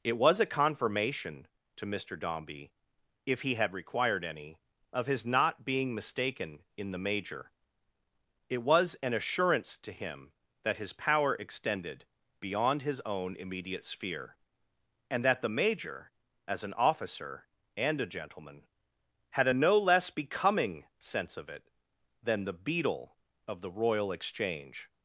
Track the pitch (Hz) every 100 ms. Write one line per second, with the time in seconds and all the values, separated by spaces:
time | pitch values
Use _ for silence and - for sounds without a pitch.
0 | 117 117 135 196 - 147 151 147 117 104
1 | 110 143 87 71 80 _ _ - 101 101
2 | - 90 85 82 78 73 71 _ _ _
3 | _ _ - 127 135 113 104 92 - 123
4 | 120 98 85 76 73 80 _ _ _ 127
5 | 123 131 113 127 156 - 127 131 131 110
6 | - - 131 131 82 76 _ - 98 90
7 | 98 104 92 69 - _ _ _ _ _
8 | _ _ _ _ _ 123 120 165 175 -
9 | 127 113 - - 180 139 - - - 92
10 | 95 71 67 _ _ _ 110 101 101 -
11 | - 151 143 - 101 - 117 101 85 69
12 | - _ _ _ 98 101 120 143 135 131
13 | 110 98 92 95 95 92 90 92 - -
14 | 98 78 64 _ _ _ _ _ _ _
15 | _ 123 131 127 113 117 202 202 80 69
16 | - _ _ _ - 98 101 - 131 160
17 | 101 - 73 67 _ _ _ - 131 147
18 | 101 90 76 - 73 71 _ _ _ _
19 | _ _ _ - 127 127 156 208 190 180
20 | - - 139 - 190 208 117 78 - _
21 | - 107 87 - 76 73 _ _ _ _
22 | _ _ 117 107 98 87 98 170 131 73
23 | 62 _ _ _ - 95 92 92 117 107
24 | 101 87 - - 101 78 67 - - _